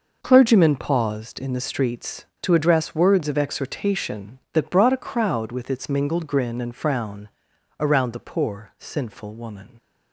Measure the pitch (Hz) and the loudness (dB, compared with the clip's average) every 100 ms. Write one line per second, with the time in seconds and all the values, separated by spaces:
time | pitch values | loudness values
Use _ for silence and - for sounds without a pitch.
0 | _ _ - 262 247 214 160 139 - 131 | _ _ 6 6 8 6 6 2 0 0
1 | 110 107 113 - 135 127 - - 127 120 | 0 -4 -10 -10 -6 -6 -6 -2 -2 -2
2 | - - - _ - 165 156 160 - 156 | -12 -14 -20 _ 0 2 4 2 0 2
3 | 185 196 147 143 143 - 131 - 202 190 | 4 4 2 -2 -2 -4 -6 -2 -2 -2
4 | - 110 101 127 _ 160 135 180 233 262 | -4 -8 -10 -18 _ -2 2 2 4 0
5 | - 240 214 123 113 123 - 131 - 139 | -4 -2 0 0 -4 -8 -6 -6 -2 -2
6 | 143 170 156 139 120 120 120 120 156 131 | 0 -2 0 -2 0 -4 -6 -4 -2 -2
7 | 107 101 104 _ _ _ _ _ 151 143 | -4 -10 -16 _ _ _ _ _ 0 2
8 | 127 107 - 170 135 101 107 _ - 156 | 0 -6 -8 -4 -2 -4 -14 _ -8 -6
9 | 120 - 104 110 117 98 95 113 _ _ | -6 -8 -12 -10 -10 -12 -16 -20 _ _
10 | _ | _